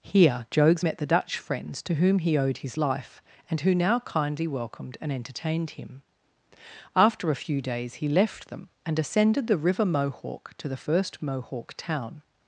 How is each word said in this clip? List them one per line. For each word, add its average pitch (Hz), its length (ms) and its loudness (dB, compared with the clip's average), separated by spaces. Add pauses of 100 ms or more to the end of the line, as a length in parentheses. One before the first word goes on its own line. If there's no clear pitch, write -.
Here 127 480 4
Jogues 160 320 4
met 170 200 -2
the 151 80 -4
Dutch 165 320 0
friends 143 440 -8
to 170 140 -2
whom 185 220 4
he 160 200 2
owed 135 200 0
his 131 200 -6
life, 135 460 -4 (280)
and 156 100 -2
who 185 140 4
now 185 260 2
kindly 151 480 -2
welcomed 127 520 -6
and 147 120 -4
entertained 156 600 -4
him. 131 300 -14 (960)
After 190 340 4
a 139 60 2
few 139 260 -2
days 120 340 -6
he 151 120 -4
left 175 420 2
them, - 200 -12 (160)
and 156 120 0
ascended 214 500 2
the 147 100 2
River 185 280 0
Mohawk 139 720 -4
to 147 100 -8
the 131 80 -4
first - 460 -2
Mohawk 135 540 -6
town. 135 460 -6 (260)